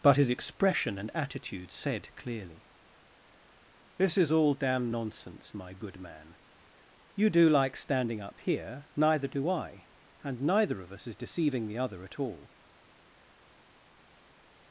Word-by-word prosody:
But 140 -3 +8
his 140 -3 +5
expression 125 - +1
and 105 +3 -6
attitude 140 - -5
said - - -4
clearly: 100 -9 -9 1.3
'This 190 -2 +3
is 170 -5 +4
all 155 -2 +5
damn 130 -4 0
nonsense, 115 -2 -7
my 95 -3 -10
good 95 -1 -11
man; 80 -2 -15 0.8
you 215 +2 +5
do 170 -2 +7
like 135 -3 +4
standing 120 -6 -1
up 100 - -12
here, 140 +5 -3
neither 155 -2 +4
do 140 +2 -2
I, 180 -3 -3 0.4
and 130 -3 -5
neither 185 - +3
of 90 0 -15
us 100 +4 -12
is 115 - -8
deceiving 140 -9 -1
the 105 +2 -7
other 105 -8 -3
at 95 - -13
all.' 125 - -5
130 Hz, 140 wpm, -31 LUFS, 105-150 Hz, 1.3 s, But